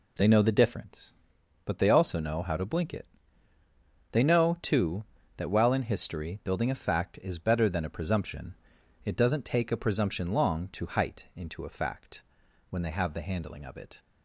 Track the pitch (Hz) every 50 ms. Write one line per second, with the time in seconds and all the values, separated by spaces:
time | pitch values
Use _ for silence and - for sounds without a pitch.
0 | _ _ _ - 98 107 110 107 101 110 104 117 120 - - 113 - - - -
1 | - - _ _ _ _ _ _ _ _ _ _ _ - 95 - 101 101 117 151
2 | 170 - - 85 78 76 78 80 87 85 80 80 92 117 - 175 175 - - -
3 | - _ _ _ _ _ _ _ _ _ _ _ _ _ _ _ _ _ _ _
4 | _ _ - 113 127 151 170 170 165 170 170 - - - 156 131 95 80 85 104
5 | 107 _ - _ _ _ _ - 87 78 95 107 113 123 131 135 123 107 113 -
6 | - - - 78 76 82 95 107 _ 95 95 92 117 127 131 - - - 85 82
7 | 87 - - - - 95 90 85 _ 110 117 117 113 101 87 87 78 78 - -
8 | 80 78 107 104 92 - - 71 - - 90 _ _ _ _ _ _ _ _ _
9 | - 107 92 - 120 123 147 147 - - - 123 113 - 117 107 - 113 101 107
10 | 104 98 - - 90 87 101 143 147 104 80 80 87 92 - - 87 - - 107
11 | 87 - - - - - _ - 90 80 - - 73 76 - - 82 62 53 -
12 | _ _ - - _ _ _ _ _ _ _ _ _ _ - 87 87 82 80 101
13 | 92 82 78 82 78 92 95 90 76 73 - 73 71 65 - - 50 - - -
14 | _ _ _ _